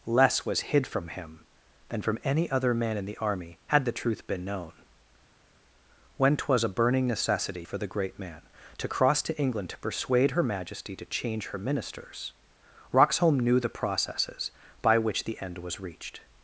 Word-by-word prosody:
Less 125 +3 +5
was - - -1
hid 145 -3 +4
from 85 - -5
him 80 -2 -11 0.4
than 115 -2 -3
from 110 +1 0
any 155 +5 +1
other 130 -2 +2
man 115 -2 -1
in 100 - -4
the 105 +1 -8
army, 90 -6 -3
had 150 -2 +4
the 120 - +1
truth 115 -1 -3
been 90 -1 -4
known. 95 -4 -6 1.4
When 135 +2 +5
'twas 125 -6 +2
a - - +2
burning 120 +5 +2
necessity 120 -4 0
for - - -6
the - - -4
great 95 -2 -4
man 85 -5 -10 0.4
to - - -3
cross 130 +3 +4
to 160 -1 -4
England 115 - -1
to - - -8
persuade 130 +2 +2
her 175 +5 +2
Majesty 100 -7 -5
to - - -11
change 110 -3 -3
her - - -6
ministers, - - -5 0.6
Roxholm 165 -5 +6
knew 125 +1 +4
the 120 -2 -2
processes - - -1 0.3
by 110 0 +6
which 110 -2 0
the 115 - -5
end 90 -2 -7
was 90 0 -6
reached. 90 -4 -10
115 Hz, 180 wpm, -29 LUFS, 95-130 Hz, 1.4 s, Roxholm